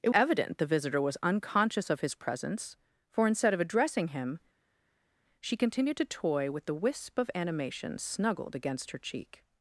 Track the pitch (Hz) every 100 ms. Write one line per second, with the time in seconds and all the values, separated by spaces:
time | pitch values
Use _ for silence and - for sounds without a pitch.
0 | - 214 277 226 - - 147 156 139 139
1 | 139 135 175 202 - 208 220 - - 151
2 | 147 - - 123 143 208 - - _ _
3 | _ - 220 220 226 185 170 226 302 -
4 | 160 139 127 156 _ _ _ _ _ _
5 | _ _ _ _ - 226 240 - 269 302
6 | 311 - 170 143 139 147 - 151 220 294
7 | - - 247 180 175 160 135 - - -
8 | - - 220 - - 131 139 131 - 135
9 | - 127 - - _ _